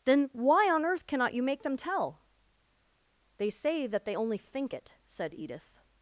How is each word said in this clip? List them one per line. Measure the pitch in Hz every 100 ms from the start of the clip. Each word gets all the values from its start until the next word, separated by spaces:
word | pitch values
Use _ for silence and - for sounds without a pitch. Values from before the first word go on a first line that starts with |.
"Then | - 285 269
why | 233 254 339 415
on | 320
earth | 320 359 -
cannot | 277 240
you | 240
make | 254 277
them | 294 262
tell?" | 330 381 156 - _ _ _ _ _ _ _ _ _ _ _ -
"They | 208
say | - 294 320 254
that | 202 -
they | 202
only | 226 208
think | - 269 277
it," | 135 - _ -
said | - 165
Edith. | - 151 131 _ _ _ _